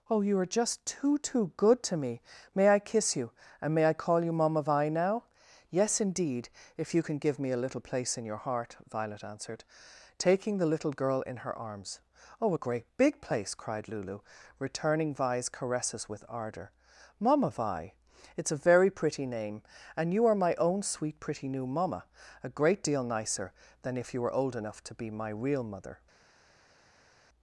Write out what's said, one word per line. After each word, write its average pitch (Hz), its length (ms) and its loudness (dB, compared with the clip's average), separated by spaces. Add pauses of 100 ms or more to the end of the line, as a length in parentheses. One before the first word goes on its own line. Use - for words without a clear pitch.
"Oh, 220 120 4
you 202 180 4
are 185 80 2
just - 380 -2
too, 285 340 2
too 208 380 0
good 233 260 6
to 175 140 -2
me! 123 240 -4 (340)
May 196 140 6
I 202 100 8
kiss - 360 0
you? 120 160 -2 (300)
and 151 140 0
may 160 100 6
I 160 80 6
call 170 320 2
you 165 60 0
Mamma 156 320 2
Vi 147 260 2
now?" 180 360 0 (440)
"Yes, 208 320 2
indeed, 165 480 -2 (260)
if - 200 -6
you 165 80 4
can 151 160 -4
give 143 200 0
me 135 140 -2
a 123 80 0
little 127 220 -4
place 127 340 -4
in 120 80 -10
your 107 140 -6
heart," 120 400 -6 (100)
Violet 107 380 -6
answered, 107 400 -12 (520)
taking 190 380 2
the 180 100 0
little 156 280 0
girl 135 280 0
in - 220 -10
her 123 100 -6
arms. 104 460 -12 (400)
"Oh, 208 140 2
a 160 120 -2
great 120 220 -2 (140)
big 285 220 4
place!" 113 340 -4
cried 107 340 -8
Lulu, 101 300 -8 (400)
returning 151 560 -2
Vi's 123 340 -2
caresses 123 580 -4
with 104 220 -10
ardor. 110 440 -8 (460)
"Mamma 247 300 2
Vi! 92 460 -4 (420)
it's 165 140 -4
a 151 120 -4
very 180 280 8
pretty 147 340 -2
name, 107 380 -6 (340)
and 165 160 0
you 226 140 4
are 220 80 6
my 180 200 4
own 180 280 2
sweet, - 360 -6
pretty 143 300 -6
new 131 160 -4
mamma! 135 400 -2 (380)
A 127 80 -8
great 156 320 2
deal 143 200 0
nicer 110 480 -4 (300)
than 127 160 -6
if 120 160 -8
you 123 80 -2
were 120 120 0
old 131 220 0
enough 107 280 -8
to - 120 -16
be 113 140 -8
my 107 220 -8
real 127 320 -2
mother." 98 380 -12 (1400)